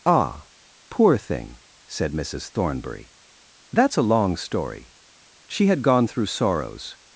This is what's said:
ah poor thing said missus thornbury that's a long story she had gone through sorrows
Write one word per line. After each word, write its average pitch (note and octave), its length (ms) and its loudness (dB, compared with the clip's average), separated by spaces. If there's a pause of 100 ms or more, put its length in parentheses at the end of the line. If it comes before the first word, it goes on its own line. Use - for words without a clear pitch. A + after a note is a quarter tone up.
ah C#3+ 420 2 (420)
poor G3+ 260 4
thing A#1+ 440 -8 (260)
said - 260 -4
missus C#2+ 380 -8
thornbury B1 600 -6 (600)
that's B3+ 260 2
a A#2+ 120 2
long G#2 260 4
story B1+ 600 -8 (500)
she - 200 0
had F3+ 160 2
gone B2 260 4
through A2 220 -2
sorrows D2 720 -4 (180)